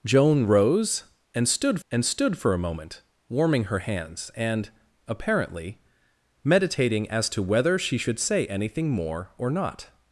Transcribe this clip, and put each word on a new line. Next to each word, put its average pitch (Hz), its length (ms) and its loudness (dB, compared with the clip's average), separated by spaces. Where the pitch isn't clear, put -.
Joan 135 400 6
rose, 110 580 4
and 120 140 0
stood 262 420 0
and 120 140 0
stood 240 340 -2
for 101 160 0
a 90 40 0
moment 82 440 -6
warming 135 360 2
her 98 140 -4
hands, 85 560 -8
and, 113 340 -2
apparently, 104 720 -6
meditating 131 680 2
as 110 200 -2
to 104 140 -4
whether 123 340 2
she 156 200 -2
should 117 220 -4
say 196 280 -2
anything 110 420 -4
more 85 480 -4
or 123 120 -4
not. 160 400 -6